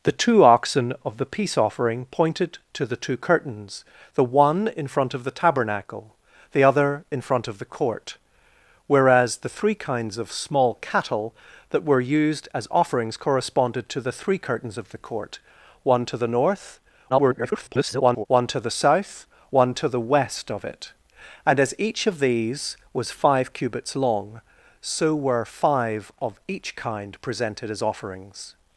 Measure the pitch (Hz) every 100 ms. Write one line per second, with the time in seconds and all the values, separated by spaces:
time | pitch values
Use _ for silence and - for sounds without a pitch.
0 | - - - 220 135 117 - 143 120 -
1 | 135 110 131 - 202 - 107 - 120 117
2 | 127 - 165 156 175 - _ - 123 120
3 | - 127 - 165 147 107 101 - _ -
4 | - - 123 135 143 175 214 - 135 147
5 | 127 135 127 - 170 143 110 104 - 104
6 | 110 _ _ _ _ 143 135 135 143 143
7 | - 135 - 127 117 98 123 - 135 104
8 | - - _ _ _ _ _ _ - 139
9 | 131 127 123 - 135 - 208 208 - 123
10 | 113 104 104 - - 143 127 104 - 202
11 | - 113 110 _ - - _ - 160 135
12 | 127 151 151 151 - 131 - 175 175 127
13 | 113 - - 135 - - 123 123 - 143
14 | 127 - - 190 - 117 123 107 104 -
15 | - 110 - - _ _ - _ 135 123
16 | 120 123 117 120 156 196 - - _ _
17 | _ 131 135 123 120 214 - 131 - 123
18 | 123 117 104 127 120 113 113 - 147 170
19 | 202 - - _ _ 135 127 123 147 123
20 | 113 143 127 - - 104 110 - - _
21 | _ _ - - - 139 135 - 214 -
22 | 220 165 135 117 113 143 - - _ 131
23 | 113 - 151 131 131 - 127 117 - 139
24 | 131 107 101 113 _ _ _ _ - -
25 | 160 156 135 120 113 - 160 139 117 110
26 | 98 _ 120 98 - 190 - - 127 107
27 | 101 95 - 107 113 101 107 107 107 107
28 | 104 92 98 - - _ _